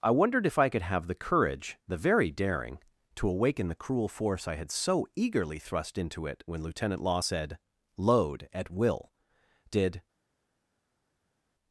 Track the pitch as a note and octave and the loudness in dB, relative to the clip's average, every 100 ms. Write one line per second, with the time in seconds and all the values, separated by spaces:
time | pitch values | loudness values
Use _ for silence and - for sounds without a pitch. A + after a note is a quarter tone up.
0 | A2 B2+ G#3+ B3+ F#3 D3+ C3+ A#2 F2 F#2 | 4 4 4 4 2 2 2 2 0 -2
1 | E2+ F2+ - E3+ F2 C#2 - - - F2 | -2 -6 0 2 2 0 -10 -14 -6 -2
2 | B2+ A3 F#2+ D2 G2 D#2+ A#1 - _ _ | 2 4 2 0 0 0 -4 -12 _ _
3 | _ - G#2 F#2 B2 C#3+ F2+ E2 - B2+ | _ -2 0 2 2 2 -4 -4 -4 -2
4 | G#2 - G#2+ F#2 - D#2 D#2+ - - F#3 | -2 -2 -2 -2 -4 -6 -6 -4 0 0
5 | - - A#3+ C3 D#2+ D#2 - F2 - - | 0 -2 0 0 -2 -6 -4 -4 -2 -4
6 | E2 - D2+ - - E2 D#2+ - A2 F#2 | -4 -4 -6 -8 -8 -6 -6 -4 -2 0
7 | F2+ F2 - F2 D2+ D2+ _ _ _ - | 0 0 0 -2 -4 -10 _ _ _ 0
8 | G2 A#2+ D#2 C#2 - - - F2+ A#2 D#2 | 4 4 2 -4 -10 -8 -6 0 2 0
9 | - _ _ _ _ _ _ G#2+ F#2 F2+ | -6 _ _ _ _ _ _ 2 2 0
10 | _ _ _ _ _ _ _ _ _ _ | _ _ _ _ _ _ _ _ _ _
11 | _ _ _ _ _ _ _ | _ _ _ _ _ _ _